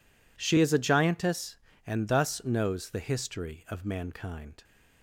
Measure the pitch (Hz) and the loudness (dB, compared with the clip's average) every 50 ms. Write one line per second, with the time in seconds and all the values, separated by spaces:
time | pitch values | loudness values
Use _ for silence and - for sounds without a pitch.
0 | _ _ _ _ _ _ _ - - - 165 160 160 139 151 143 127 - 143 143 | _ _ _ _ _ _ _ -6 0 4 6 6 6 6 4 2 4 4 4 4
1 | 156 170 175 - - 180 170 - - - - _ _ - _ _ _ - 110 113 | 4 4 2 0 -2 -2 -2 -2 -8 -12 -14 _ _ -20 _ _ _ -4 -2 -2
2 | 110 104 127 135 151 - - - - 135 117 113 107 98 95 90 - - - 98 | 0 2 2 2 2 2 -2 -6 -2 0 0 2 2 0 0 -2 -6 -6 -8 -8
3 | - - 135 127 - - - 95 87 80 78 82 - - 107 90 90 101 95 90 | -4 -2 -4 -4 -4 -8 -8 -8 -8 -8 -8 -12 -10 -10 -10 -6 -4 -4 -4 -4
4 | 87 90 87 - - 92 85 78 76 73 73 - _ _ _ _ _ _ _ _ | -6 -8 -8 -10 -10 -8 -8 -10 -12 -14 -18 -20 _ _ _ _ _ _ _ _